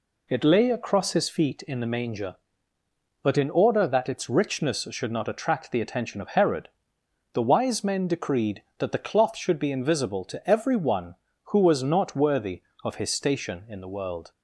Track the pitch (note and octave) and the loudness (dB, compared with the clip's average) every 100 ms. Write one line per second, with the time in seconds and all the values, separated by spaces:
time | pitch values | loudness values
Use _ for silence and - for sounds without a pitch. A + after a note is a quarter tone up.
0 | _ _ _ B2 D3+ F#3 B3 A#3 - G3+ | _ _ _ 2 6 6 4 0 0 0
1 | F#3 F3 - - D3 - - B2+ A#2 A#2 | 2 -2 -2 0 0 -2 -8 -4 -2 -2
2 | A#2+ G#2 F#2+ - _ _ _ _ _ _ | -4 -6 -8 -10 _ _ _ _ _ _
3 | _ _ C#3+ C#3 C#3 E3 A3 G#3+ A3+ C3 | _ _ 0 2 2 4 4 4 2 0
4 | B2+ B2 - B2+ - - D3 G#2+ - - | 0 -8 0 0 0 -2 -2 -2 -6 -6
5 | A#2+ A2+ G#2+ G#2 - D#3 - A#2+ G#2+ B2 | -4 -2 -4 -4 -2 -4 -2 -4 -2 -4
6 | A2 G#2 - - G3 E2+ - _ _ _ | -6 -8 -2 2 2 0 -8 _ _ _
7 | _ _ _ - A#2 E3+ C4 G#3+ G3 F#3+ | _ _ _ -2 4 4 4 -2 -2 -2
8 | F3+ E3 - C3 G#2+ G2+ _ _ C3 - | -2 -4 0 0 0 -4 _ _ -4 -4
9 | - G3+ A3 - - D#3 C#3+ C3+ B2+ E3 | 0 2 2 0 -2 0 0 -2 0 0
10 | A2+ G2 F#2 - - A3+ C4+ A#3+ C#3 G2 | 0 -4 -8 -8 2 2 2 0 2 0
11 | F2 - _ _ - G#3 F3+ C#3+ C3+ E3+ | -2 -16 _ _ 0 4 6 4 2 0
12 | F#3 C#3 D3 C#3 G#2 F2+ _ _ A2+ - | 0 0 2 2 -2 -8 _ _ -8 -4
13 | G2+ - - C#3 - F2+ A2 G2+ F#2 G2 | -4 -2 -2 -2 -4 -10 -12 -12 -8 -6
14 | F#2+ F2 E2 _ | -4 -6 -10 _